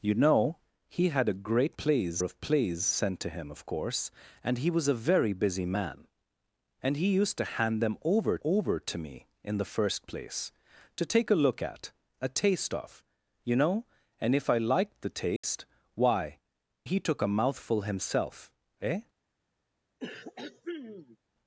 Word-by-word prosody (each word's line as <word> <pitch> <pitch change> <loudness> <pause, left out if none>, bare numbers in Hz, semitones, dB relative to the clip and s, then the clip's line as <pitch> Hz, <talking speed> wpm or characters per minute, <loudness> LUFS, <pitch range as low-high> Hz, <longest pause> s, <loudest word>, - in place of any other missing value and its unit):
You 105 0 +2
know, 155 +5 +5 0.3
he 180 +1 +1
had 135 -5 +2
a 95 -1 -3
great 115 +8 +1
plays 100 - +1
of 90 0 -4
plays 95 - +1
sent 95 -4 +2
to 85 - -3
him, 80 -2 -9
of 75 - -14
course, - - -2 0.3
and 125 +1 0
he 160 +7 +2
was 165 -4 +1
a 125 -5 +2
very 140 - +4
busy 95 -1 0
man, 95 -4 -3 0.8
and 135 +2 +1
he 190 +5 +3
used 205 0 +2
to - - -3
hand 110 0 +1
them 110 -1 +1
over 200 +8 +2
over 190 +8 +1
to - - -5
me 75 -6 -10 0.2
in 105 0 -3
the 100 -2 -3
first 105 -3 0
place, - - -6 0.4
to 170 - -1
take 230 +6 +3
a 205 -7 +5
look 135 -4 +3
at, - - -7 0.3
a 130 - -1
taste 190 +6 +2
of, - - -7 0.4
you 120 - +1
know, 180 - +3 0.3
and 115 +3 +2
if 140 0 +1
I - - +6
liked 130 - +1
the - - -3
taste, - - -3 0.3
why, - - +2 0.4
he 190 - 0
took 155 -6 -1
a 100 - +3
mouthful 110 +1 +1
himself, 100 -2 -3 0.3
eh? 190 +7 -2
120 Hz, 160 wpm, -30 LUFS, 100-160 Hz, 0.8 s, I